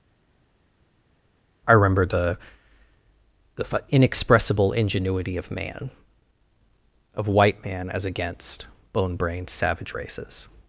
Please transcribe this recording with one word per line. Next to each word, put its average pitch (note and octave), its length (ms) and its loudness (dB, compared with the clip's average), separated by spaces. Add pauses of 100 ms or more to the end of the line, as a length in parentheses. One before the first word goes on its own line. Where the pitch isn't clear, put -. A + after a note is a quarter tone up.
(1700)
I A#2+ 60 6
remember G2 340 4
the F2 300 -2 (1200)
the - 340 -6
inexpressible A2+ 840 4
ingenuity F#2+ 640 -2
of - 140 -8
man: F#2+ 400 -10 (1200)
of G#2 140 -4
white G2+ 360 4
man F#2 240 -8
as F#2+ 160 -4
against - 640 -6 (260)
bone F#2 240 -2
brained F2 340 -4
savage - 440 -2
races. - 580 -8 (180)